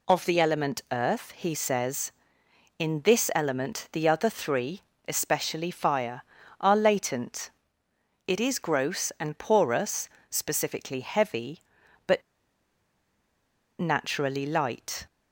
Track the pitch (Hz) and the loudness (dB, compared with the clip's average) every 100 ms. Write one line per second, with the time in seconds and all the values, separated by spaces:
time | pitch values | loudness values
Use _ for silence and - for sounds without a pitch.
0 | - 180 - 170 160 151 143 135 - 123 | 4 2 4 2 4 2 0 -4 -4 0
1 | 123 226 - - 175 151 - 127 127 143 | 0 0 -6 -6 -4 -4 -2 -2 -2 -4
2 | - _ _ _ _ _ _ _ 160 156 | -8 _ _ _ _ _ _ _ -2 2
3 | 170 233 - 160 147 127 131 - - 165 | 4 4 4 0 0 -2 -4 -6 -8 2
4 | 156 160 220 - - 135 127 185 _ _ | 4 4 2 -2 -2 0 -2 -8 _ _
5 | - - - 151 - 160 170 - 165 139 | -6 -4 0 0 0 -4 -6 -2 0 0
6 | 120 123 _ - - - 190 208 214 202 | -2 -8 _ -20 -20 0 4 6 6 4
7 | - 123 120 - - _ _ _ _ _ | -2 -4 -6 -10 -12 _ _ _ _ _
8 | _ _ - 185 254 254 - 147 139 190 | _ _ -4 0 0 -2 0 0 0 -2
9 | - - 151 151 - 214 143 120 208 - | -6 -4 -8 -8 2 4 4 0 -2 -6
10 | - _ _ - - 151 151 - - 131 | -10 _ _ -6 -4 -4 -4 -6 -8 -8
11 | 123 208 214 113 120 - _ _ _ _ | -2 0 0 0 -8 -14 _ _ _ _
12 | - - _ _ _ _ _ _ _ _ | -2 -2 _ _ _ _ _ _ _ _
13 | _ _ _ _ _ _ _ - 170 143 | _ _ _ _ _ _ _ -6 0 0
14 | - - 139 139 139 160 135 120 - - | -2 -2 -2 -2 -2 -2 -2 -6 -10 -10
15 | - _ _ | -12 _ _